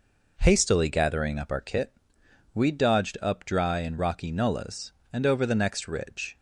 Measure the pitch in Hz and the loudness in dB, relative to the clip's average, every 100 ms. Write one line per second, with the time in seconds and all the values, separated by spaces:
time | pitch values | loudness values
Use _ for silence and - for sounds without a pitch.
0 | _ _ _ - 175 202 - 92 80 80 | _ _ _ 2 4 6 4 2 2 2
1 | 78 78 76 73 71 69 - - - _ | 0 0 -2 -4 -4 -6 -4 -4 -4 _
2 | _ _ _ _ _ 110 139 147 123 110 | _ _ _ _ _ 0 0 2 2 2
3 | 95 - 101 98 - 95 87 87 85 82 | 0 -4 -4 -4 -2 0 0 -2 -4 -2
4 | 87 85 82 85 120 71 - - - _ | -2 -2 -6 -2 -2 -2 -6 -12 -14 _
5 | _ 120 139 131 123 113 101 - - 82 | _ -2 0 2 2 2 0 -2 -6 -8
6 | - - - - | -8 -12 -12 -12